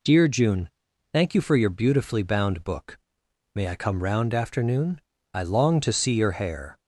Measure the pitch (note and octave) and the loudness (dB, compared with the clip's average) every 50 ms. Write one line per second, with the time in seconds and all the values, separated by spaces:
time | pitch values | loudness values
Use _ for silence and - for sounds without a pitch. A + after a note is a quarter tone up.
0 | _ - D3+ E3 F3 D#3 A#2+ B2 A#2+ A2 G2 F#2+ F2 - _ _ _ _ _ _ | _ 6 6 6 6 4 4 2 2 2 2 0 -2 -6 _ _ _ _ _ _
1 | _ _ - D3+ F3 F3 - G3+ - - D#3 B2+ A2 G2+ F2+ - A2 B2+ C#3 C#3 | _ _ 0 0 0 2 0 -2 0 2 2 2 2 0 0 0 0 2 2 2
2 | - - A#2+ A2 G2 F#2 G#2 G2+ G2+ G2+ F#2+ E2+ - - F2 C2+ _ - - _ | 0 0 -4 -4 -2 0 0 0 0 0 -2 -4 -4 -6 -8 -8 _ -16 -20 _
3 | _ _ _ _ _ _ _ _ _ _ _ G#2 G2 F2 F2+ - - G#2+ G2 F#2 | _ _ _ _ _ _ _ _ _ _ _ -6 -6 -6 -6 -4 -4 -4 -2 -2
4 | F2+ F#2+ G#2 A2 A#2 A#2 A#2 A#2 A2+ - - C3 A#2 A#2+ B2 C3+ D#3 F3 F3+ - | -2 -2 -2 -2 -2 0 -2 -2 -4 -4 -4 -4 -2 0 0 -2 -2 -4 -6 -8
5 | _ _ _ _ _ _ - F#2+ F2+ F2 G2 A#2 C#3 D#3+ E3 D#3 - B2 G#2+ - | _ _ _ _ _ _ -8 -6 -4 0 0 2 2 4 2 2 0 0 -2 0
6 | - B2+ A#2+ A2 G#2+ G#2 F2 - G#2 F2 D#2+ C#2+ C#2+ D2 - _ _ | -2 0 2 2 2 0 0 -2 -6 -6 -6 -8 -12 -16 -18 _ _